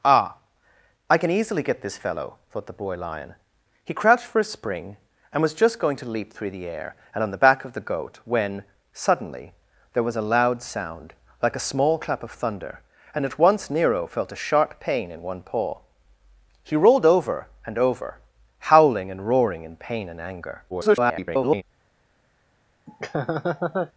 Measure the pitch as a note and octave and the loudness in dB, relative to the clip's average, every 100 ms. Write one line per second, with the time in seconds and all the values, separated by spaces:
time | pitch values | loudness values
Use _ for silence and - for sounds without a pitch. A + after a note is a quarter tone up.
0 | - C3 F#2+ - _ _ _ _ _ _ | 6 6 4 -8 _ _ _ _ _ _
1 | _ D#3+ E3+ F#3+ A3 F3+ C3+ B2 G2+ - | _ 2 4 0 0 -2 -2 -4 -6 -6
2 | G2 E2 C2 - _ A2 G2 F2 G2 F2+ | -6 -6 -8 -12 _ -12 -10 -10 -8 -6
3 | F2 D#2 C#2 - _ _ _ _ - D#3+ | -8 -10 -12 -18 _ _ _ _ -12 0
4 | G#3+ A#3+ - A3+ G#3 - A2 F2 F#2+ G#2 | 2 2 2 -4 -4 -8 -8 -8 -8 -18
5 | _ _ _ D3 D#3 D#3 A3+ A3+ D#3+ C3+ | _ _ _ 0 0 4 2 2 -2 -2
6 | B2 A2 G#2 - G2+ F#2+ F2 D#2+ C#2+ - | -6 -6 -8 -8 -8 -6 -10 -8 -12 -14
7 | - G#2 G#2+ F#2+ C3+ C3+ C3 A2+ G2+ F2 | -10 -4 -2 4 6 4 -2 -10 -6 -6
8 | - - - A#2 G2+ G2 - _ _ - | -6 -14 -2 -2 0 -6 -12 _ _ -4
9 | - D#3+ F#2 B1+ D2+ _ _ _ _ B2 | 0 0 -2 -12 -16 _ _ _ _ -2
10 | A#2 A2+ G#2+ A#2 B2 B2 - A2 E2+ E2 | -2 -2 0 2 2 0 -6 -8 -8 -10
11 | - - _ _ A#2+ C3+ - C3+ C#3+ D#3+ | -16 -20 _ _ -2 -2 -6 0 0 0
12 | - C3 A#2 - A#2+ G2+ - - _ _ | -4 -6 -8 -6 -6 -4 -10 -14 _ _
13 | - D3+ C#3 - E3+ G#3 - D3 D#3 G2 | -10 -4 -4 4 4 4 -2 0 2 2
14 | E2+ A#2+ G2 G2+ - D3+ D3+ - - C3+ | -2 -6 -6 -8 0 2 2 -4 -4 -4
15 | F2+ E2 E2+ F#2 - A#2+ F#2 - _ _ | -4 -10 -8 -10 -6 -4 -4 -8 _ _
16 | _ _ _ _ _ _ - D3+ G3 C4 | _ _ _ _ _ _ -4 4 6 6
17 | D#3+ F3+ A#2+ D2+ - - - A2 B2+ A#2+ | 6 4 2 -6 -8 -16 -8 0 0 0
18 | - - _ _ _ _ - D#3+ D3+ G#2+ | -8 -12 _ _ _ _ 6 8 8 2
19 | F#2+ F#2+ G2+ B2+ A2+ E2+ D#2+ E2 - A#2 | -6 -8 0 2 2 -2 -10 -16 -8 -8
20 | F#2 E2+ F2 F2+ E2 - _ F2+ C3+ G#3 | -8 -10 -10 -10 -12 -14 _ -2 2 2
21 | A#2+ E2 F#2 B2+ B2+ A#2+ - _ _ _ | 2 0 -2 -2 0 -2 -2 _ _ _
22 | _ _ _ _ _ _ _ _ - - | _ _ _ _ _ _ _ _ -20 -16
23 | - D#3 C3+ D#3+ F3 D#3+ F3 F#3+ E3 | -8 -6 -4 -4 -4 -4 -4 -4 -6